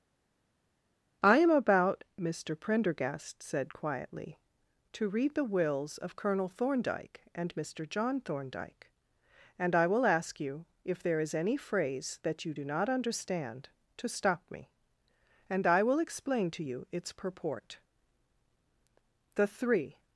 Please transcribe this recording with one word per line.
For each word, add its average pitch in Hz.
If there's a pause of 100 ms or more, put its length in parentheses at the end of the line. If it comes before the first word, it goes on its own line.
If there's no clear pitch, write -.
(1200)
"I 214
am 339
about," 196 (100)
Mister 165
Prendergast 160
said -
quietly, 151 (560)
"to 208
read 247
the 302
wills 151
of -
Colonel 196
Thorndyke - (140)
and 175
Mister 156
John 240
Thorndyke, 135 (680)
and 180
I 170
will 226
ask 170
you, 147 (220)
if 175
there 165
is 156
any 185
phrase 147
that 160
you 156
do 143
not 165
understand, 180 (260)
to -
stop -
me, - (800)
and 190
I 180
will 269
explain 240
to 170
you 135
its -
purport." - (1500)
The 202
three 208 (160)